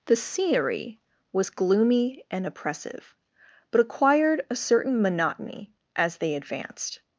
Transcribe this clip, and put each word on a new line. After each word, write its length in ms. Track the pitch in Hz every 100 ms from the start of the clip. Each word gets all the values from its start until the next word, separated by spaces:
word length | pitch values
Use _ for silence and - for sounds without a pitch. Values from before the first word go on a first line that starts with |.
The 100 | -
scenery 840 | 233 - - 381 247 135 85 - 214 _ _ _
was 180 | 185 190
gloomy 760 | - 185 196 233 247 247 269 -
and 160 | 190 185
oppressive, 680 | - 156 147 - - - _ _ _ - _ _
but 80 | 226
acquired 640 | 233 - 277 294 311 311 -
a 60 | -
certain 460 | - 233 262 240
monotony 720 | 196 170 160 - - - 202 _ _ -
as 220 | 170 -
they 160 | 165
advanced. 680 | 143 - 135 - - - - _